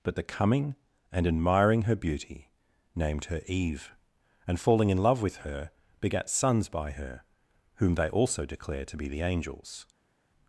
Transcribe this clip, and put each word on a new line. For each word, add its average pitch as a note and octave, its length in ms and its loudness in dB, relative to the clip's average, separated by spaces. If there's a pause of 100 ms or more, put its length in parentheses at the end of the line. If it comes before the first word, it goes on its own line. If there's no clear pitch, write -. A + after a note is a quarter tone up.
But - 140 -2
the F2 80 -4
coming C3+ 520 0 (360)
and F2+ 140 2
admiring F#2 560 4
her G#2+ 140 2
beauty, C#2+ 560 -6 (440)
named D2+ 300 0
her D#2+ 200 -6
Eve, F2 460 -2 (540)
and F2 140 -2
falling A2 300 4
in F#2 80 4
love A#2 240 4
with F#2+ 160 -2
her, C#2+ 320 -8 (300)
begat G2 300 -2
sons A#2 380 0
by D2+ 240 -6
her, C2 300 -10 (540)
whom F2 200 4
they D#2+ 140 0
also G#2 360 0
declare C#2+ 400 -8
to - 100 -14
be D2+ 120 -6
the D2 140 -4
angels. E2 640 -4 (640)